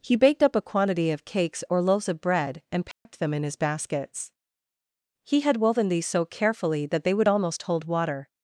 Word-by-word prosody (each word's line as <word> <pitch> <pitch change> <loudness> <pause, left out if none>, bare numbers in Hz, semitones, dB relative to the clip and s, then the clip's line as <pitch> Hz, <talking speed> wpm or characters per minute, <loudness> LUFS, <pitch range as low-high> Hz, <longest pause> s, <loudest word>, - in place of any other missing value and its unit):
He 245 - +2
baked 270 +6 +5
up 285 -4 +5
a 215 - +3
quantity 190 -5 0
of 150 -2 -6
cakes 175 -5 -2
or 180 0 +2
loaves 195 +3 +2
of 165 -3 -4
bread 175 -7 -1
and 175 0 -2
packed 230 - -20
them 155 -3 -1
in 150 0 -2
his 145 0 -4
baskets. 150 -2 -4 0.9
He 290 0 +2
had 285 -3 +2
woven 225 -1 +2
these 170 -1 -1
so 175 -2 0
carefully 170 -7 -1
that 160 0 -2
they 185 - +2
would 215 +1 +4
almost 190 -5 +1
hold 170 -4 -2
water. 160 -5 -3
180 Hz, 205 wpm, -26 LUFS, 160-210 Hz, 0.9 s, baked